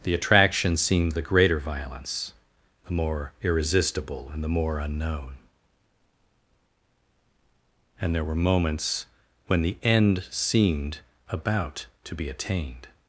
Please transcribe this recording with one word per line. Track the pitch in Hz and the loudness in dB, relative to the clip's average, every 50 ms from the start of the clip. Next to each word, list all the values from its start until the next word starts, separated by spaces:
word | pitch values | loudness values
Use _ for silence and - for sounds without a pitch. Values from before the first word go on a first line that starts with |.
| - | 0
The | 92 87 | 0 -2
attraction | 82 - - 107 101 98 92 - - - 90 82 | -2 2 6 8 8 8 6 4 0 0 0 0
seemed | 80 - - 98 87 85 82 | 0 0 2 2 2 2 0
the | 78 82 | -2 -4
greater | 80 - 95 92 92 90 82 76 | -4 2 4 6 6 6 4 0
violence, | 69 76 73 69 67 67 67 67 - - - - - - - _ _ _ _ _ _ _ _ _ _ | -4 -6 -8 -8 -8 -10 -12 -12 -12 -10 -10 -10 -10 -12 -16 _ _ _ _ _ _ _ _ _ _
the | - 87 | -4 -2
more | 82 80 80 78 73 73 73 _ _ | -2 0 -2 -2 -4 -6 -10 _ _
irresistible, | - 92 82 80 76 73 90 95 82 - - 90 69 67 67 67 - 71 76 | -2 0 0 0 0 2 2 2 2 2 -4 -6 -6 -6 -10 -10 -10 -10 -8
and | 78 78 | -6 -4
the | |
more | 78 85 82 80 80 78 76 | -2 0 0 0 -2 -2 -4
unknown. | 73 73 76 76 80 80 80 73 67 65 65 - _ _ _ _ _ _ _ _ _ _ _ _ _ _ _ _ _ _ _ _ _ _ _ _ _ _ _ _ _ _ _ _ _ _ _ _ _ _ _ _ _ _ _ _ _ _ _ _ _ _ _ - | -4 -4 -4 -4 -4 -4 -4 -6 -8 -12 -16 -18 _ _ _ _ _ _ _ _ _ _ _ _ _ _ _ _ _ _ _ _ _ _ _ _ _ _ _ _ _ _ _ _ _ _ _ _ _ _ _ _ _ _ _ _ _ _ _ _ _ _ _ -4
And | 92 87 82 | -2 0 0
there | 82 78 | 0 -2
were | 80 80 | -2 -2
moments | 80 87 90 92 90 85 78 78 78 - - - - - _ _ _ _ _ _ _ _ | 0 2 4 4 4 2 0 -2 -4 -4 -6 -6 -8 -10 _ _ _ _ _ _ _ _
when | - 95 87 | 0 0 2
the | 80 87 - - | 2 0 -4 -2
end | - 113 113 113 107 104 95 90 90 - | 0 2 4 6 6 4 4 2 -2 -8
seemed | - - - - - 113 107 92 80 73 71 73 73 - - _ _ _ _ | -8 -6 -4 0 2 4 4 4 2 0 -4 -6 -8 -10 -16 _ _ _ _
about | - - 82 - 107 107 104 90 - - - - - _ _ _ | -8 -8 -4 -2 -2 -2 -2 -4 -4 -8 -12 -16 -16 _ _ _
to | - - | -12 -10
be | - 78 69 | -8 -8 -8
attained. | 67 - - - 98 90 76 67 62 - - - _ _ _ | -8 -10 -6 -4 -4 -4 -4 -6 -12 -16 -20 -20 _ _ _